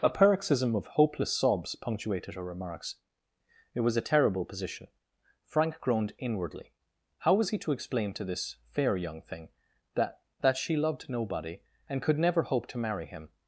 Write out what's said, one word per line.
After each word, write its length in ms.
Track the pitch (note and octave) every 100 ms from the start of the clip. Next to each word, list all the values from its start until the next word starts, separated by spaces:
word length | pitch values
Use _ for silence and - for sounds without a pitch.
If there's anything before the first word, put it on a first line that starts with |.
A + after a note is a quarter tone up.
A 60 | C#3+
paroxysm 640 | - G3+ F#3+ - C3 B2
of 120 | A2 -
hopeless 440 | - D3+ - G#2+
sobs 440 | - C3 F#2+ -
punctuated 580 | - - G#2+ A2 F#2+ -
her 100 | F#2
remarks. 520 | F2+ F2 F#2 E2 - - _ _ _ _ _ _ _
It 60 | B2
was 140 | A#2
a 60 | A2+
terrible 440 | - D#3 B2 F#2+
position. 420 | F2+ F#2+ F#2 - - _ _ _ _ _
Frank 340 | _ D3+ D#3+ -
groaned 340 | - A2+ G#2+ -
inwardly. 540 | B2 G#2+ E2+ - - _ _ _ _ _
How 140 | E3
was 160 | G3 A3+
he 80 | G#3
to 140 | -
explain 400 | C3+ - B2 G#2
to 100 | F#2
this 340 | F#2+ F2+ - -
fair 320 | _ - C3+
young 260 | F#2+ E2+ D#2+
thing 280 | - E2 E2 _ _ _ _
that 260 | - A2+ - _ _
that 160 | C3+
she 220 | C3 - D#3
loved 320 | D#3 D3 -
nobody 540 | B2 G#2+ E2+ D#2+ F2 _ _ _
and 120 | C3+
could 160 | - C#3+
never 260 | E3+ E3+
hope 240 | C#3 C3 -
to 100 | B2
marry 300 | A2+ G2 D#2+
him? 240 | F2 D#2 _